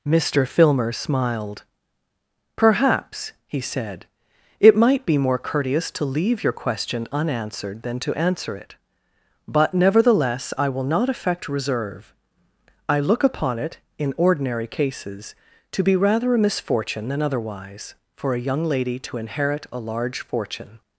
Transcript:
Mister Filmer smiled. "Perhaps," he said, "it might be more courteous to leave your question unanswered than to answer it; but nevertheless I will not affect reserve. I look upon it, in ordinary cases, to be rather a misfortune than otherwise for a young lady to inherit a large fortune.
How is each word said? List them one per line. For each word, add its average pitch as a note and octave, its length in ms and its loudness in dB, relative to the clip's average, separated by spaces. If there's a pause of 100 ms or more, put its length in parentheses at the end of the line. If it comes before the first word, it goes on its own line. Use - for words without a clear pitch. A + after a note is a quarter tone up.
Mister D3 420 2
Filmer C#3 440 4
smiled. A#2 720 -4 (920)
"Perhaps," - 800 2 (140)
he C#3 140 -4
said, A2 460 -6 (520)
"it G#3 160 10
might B3+ 300 2
be D3+ 140 2
more B2+ 200 2
courteous C#3+ 520 -2
to - 160 -4
leave F3+ 360 0
your - 120 2
question A#2 580 -4
unanswered A2+ 680 -4
than B2 180 -6
to - 140 -4
answer E3 420 -2
it; - 200 -16 (720)
but D3 280 2
nevertheless F#3 840 2
I C#3+ 140 0
will C3 140 -4
not F3+ 260 0
affect F3 400 -4
reserve. B2 640 -4 (760)
I D3 120 2
look D#3 220 2
upon D3 360 0
it, C3 180 -6 (220)
in C#3 180 -2
ordinary C#3 500 2
cases, A2 680 -4 (380)
to G3 100 0
be F#3+ 140 4
rather A3 380 2
a A3 100 4
misfortune A2+ 680 -2
than C#3+ 100 -2
otherwise G#2+ 720 -6 (220)
for C3+ 160 -2
a B2 140 -2
young C#3 180 0
lady C3 360 0
to - 180 -8
inherit C#3+ 520 -4
a B2 100 -8
large A#2 420 -4
fortune. A2 580 -6 (200)